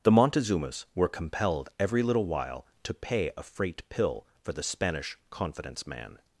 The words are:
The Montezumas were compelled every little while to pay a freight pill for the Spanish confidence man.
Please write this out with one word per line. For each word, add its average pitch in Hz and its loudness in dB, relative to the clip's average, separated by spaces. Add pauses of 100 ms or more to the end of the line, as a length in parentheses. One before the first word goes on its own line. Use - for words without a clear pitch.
The 117 8
Montezumas 110 4 (100)
were 90 4
compelled 82 -2 (100)
every 107 2
little 117 2
while 65 -6 (160)
to - -6
pay 101 -2
a - -12
freight - -6
pill 76 0 (160)
for - -6
the 78 -6
Spanish 80 -4 (140)
confidence - -6
man. 58 -12 (240)